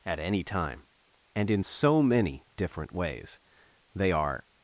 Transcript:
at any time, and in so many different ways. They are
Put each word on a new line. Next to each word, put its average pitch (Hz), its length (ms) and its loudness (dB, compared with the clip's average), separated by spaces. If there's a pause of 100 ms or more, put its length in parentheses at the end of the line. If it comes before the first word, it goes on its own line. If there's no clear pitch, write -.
at 85 140 -4
any 90 240 -2
time, 82 400 -4 (520)
and 104 160 0
in 101 120 2
so 151 400 4
many 113 420 2 (120)
different 82 360 -6
ways. 85 480 -6 (540)
They 95 180 2
are 76 380 -2 (140)